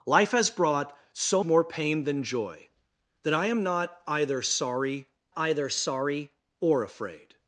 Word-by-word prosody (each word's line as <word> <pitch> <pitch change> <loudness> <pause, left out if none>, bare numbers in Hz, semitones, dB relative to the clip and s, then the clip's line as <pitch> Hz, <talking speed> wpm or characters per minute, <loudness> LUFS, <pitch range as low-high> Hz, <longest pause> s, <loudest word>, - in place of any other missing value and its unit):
Life 205 0 +5
has 235 -4 +5
brought 145 -8 0 0.2
so 195 -1 +2
more 165 -2 +5
pain 155 -2 -1
than 140 -1 -2
joy 115 - -5 0.5
that 155 - +1
I 160 +6 +2
am 230 -2 +1
not 175 -1 -1
either 145 -4 0
sorry 135 +2 -1 0.3
either 155 -4 0
sorry 145 +3 -1 0.3
or 165 -2 +3
afraid. - - -12
155 Hz, 145 wpm, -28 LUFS, 145-175 Hz, 0.5 s, Life